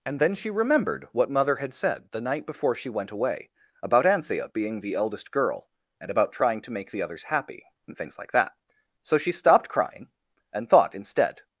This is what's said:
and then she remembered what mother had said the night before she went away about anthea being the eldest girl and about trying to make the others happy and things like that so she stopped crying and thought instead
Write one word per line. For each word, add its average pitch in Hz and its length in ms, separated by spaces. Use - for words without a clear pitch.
and 135 140
then 165 140
she 202 160
remembered 214 640
what - 180
mother 139 280
had 135 160
said - 380
the 113 100
night 127 240
before 143 300
she - 140
went 104 220
away 107 380
about 120 220
anthea 151 480
being 110 260
the 95 160
eldest 101 360
girl 120 360
and - 100
about 104 220
trying 113 300
to 123 100
make 101 200
the 98 120
others 82 200
happy - 400
and - 80
things - 220
like - 140
that - 220
so - 140
she 160 140
stopped - 380
crying - 380
and 110 160
thought 143 280
instead 98 460